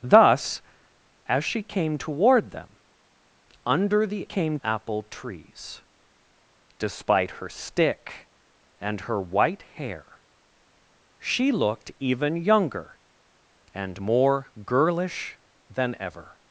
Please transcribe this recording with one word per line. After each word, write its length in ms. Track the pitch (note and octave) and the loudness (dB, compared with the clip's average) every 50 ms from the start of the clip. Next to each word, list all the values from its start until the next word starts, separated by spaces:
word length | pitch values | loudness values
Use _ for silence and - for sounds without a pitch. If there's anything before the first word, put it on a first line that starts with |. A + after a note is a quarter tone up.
Thus, 600 | - B2 F#3 A3 G3+ C3 A#2+ C#3 - - - - - - _ _ _ _ _ _ _ _ _ _ _ | 6 8 8 10 10 10 6 4 0 -10 -10 -12 -14 -20 _ _ _ _ _ _ _ _ _ _ _
as 180 | - A#2+ C#3+ D3+ | 0 0 0 0
she 160 | - - A3+ | -2 -4 -6
came 360 | G3+ - - G3 D#3+ D#3 D3+ | -6 -4 -4 -2 -2 -2 -2
toward 540 | C#3+ - - D3 C#3+ F#3 B3 C4 A#3 C#3 G#2 | -4 -6 -6 -2 2 4 6 6 4 2 -2
them, 260 | - - E2+ - - _ _ _ _ _ _ _ _ _ _ _ _ _ _ _ - _ _ | -12 -14 -14 -14 -20 _ _ _ _ _ _ _ _ _ _ _ _ _ _ _ -20 _ _
under 420 | A#2+ B2+ E3 G3+ G3 G3+ G#3 G#3+ | 0 2 2 2 2 2 0 0
the 200 | F#3+ G3+ G#3 | 0 -4 -8
came 360 | - - - G3+ E3 D#3 D#3 C#3+ | -8 -4 -2 -2 0 0 -2 -2
apple 400 | - A2 A2 G#2+ _ - G#2+ G#2+ | -2 -2 -4 -2 _ -4 -4 -4
trees, 800 | G#2 _ - - - B2 F#2+ D#2+ D2+ - _ - - - - - _ _ _ _ _ _ _ _ _ _ _ _ _ _ _ _ _ _ _ _ | -4 _ -16 -12 -12 -12 -12 -12 -16 -18 _ -18 -16 -16 -16 -18 _ _ _ _ _ _ _ _ _ _ _ _ _ _ _ _ _ _ _ _
despite 540 | A2 G#2 - - - - G#2 F#2+ F#2 F#2 | -6 -6 -6 -6 0 2 2 2 2 -2
her 160 | - - F#2+ - | -8 -12 -12 -12
stick, 800 | - - - - - - E3 C#3+ - _ _ - - - - _ _ _ _ _ _ _ _ _ _ _ | -12 -14 -14 -6 0 2 2 2 0 _ _ -18 -18 -18 -20 _ _ _ _ _ _ _ _ _ _ _
and 220 | - G#2 G#2+ G2 | -6 -6 -6 -6
her 180 | - - A2+ G2+ | -6 -4 -4 -4
white 420 | F#2+ F2 F#2 G2 A2+ D3 G3 - - - - | -4 -2 2 2 2 2 0 -8 -16 -20 -12
hair, 460 | - D3 A#2 F#2 D#2 - _ - _ _ _ _ _ _ _ _ _ _ _ _ _ _ _ _ _ _ _ _ _ | -10 -10 -10 -10 -12 -14 _ -20 _ _ _ _ _ _ _ _ _ _ _ _ _ _ _ _ _ _ _ _ _
she 320 | - - - - B3+ C#4 | -8 -6 -2 0 0 0
looked 400 | C#4+ D#3+ A#2 G#2 A2+ - _ - - _ | 2 2 2 0 0 -4 _ -20 -12 _
even 380 | C3+ B2+ B2+ B2 C#3+ D3 E3 | -2 -2 0 0 0 -2 -2
younger, 600 | E3+ E3 F#3+ A3 G#3+ F#3+ C3+ - F#2 D#2+ - - _ _ _ _ _ _ _ _ _ _ _ _ _ _ _ | -2 2 4 4 4 4 0 -4 -8 -10 -12 -20 _ _ _ _ _ _ _ _ _ _ _ _ _ _ _
and 280 | _ F#2+ G2 F#2+ F2+ | _ -8 -8 -8 -8
more 520 | F#2 G2 G#2 A#2 B2 C3+ C#3 C3+ C#3 C3 - _ G#2+ G2+ | -6 -2 0 2 4 4 4 2 0 -4 -12 _ -18 -6
girlish 720 | - B2 C3 D3+ F3 E3+ E3+ F#3 F3+ - - - - - _ _ _ _ _ _ _ | 0 2 2 2 2 0 -2 -4 -6 -6 -10 -12 -14 -16 _ _ _ _ _ _ _
than 260 | - - B2+ B2 A#2+ - | -6 -4 -4 -4 -4 -6
ever. 380 | G2 F2+ - F2 D#2+ - - _ _ _ | -8 -10 -10 -12 -20 -20 -20 _ _ _